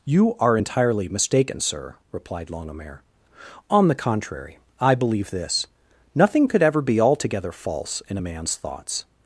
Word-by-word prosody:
"You 205 +11 +3
are 115 -2 +4
entirely 110 -2 0
mistaken, 130 +7 +1
sir," - - -4 0.2
replied 85 -1 -10
Longuemare. 80 -4 -13 0.7
"On 205 -3 +5
the 145 - +3
contrary, 110 -4 -5 0.2
I 130 +1 +5
believe 115 -5 -2
this 90 -3 -2 0.5
nothing 210 - +5
could 220 -6 +2
ever 155 0 +4
be 120 -5 +1
altogether 135 +5 +1
false - - -7
in 100 - -6
a - - -5
man's 80 -3 -4
thoughts. - - -7
115 Hz, 150 wpm, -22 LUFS, 90-150 Hz, 0.7 s, On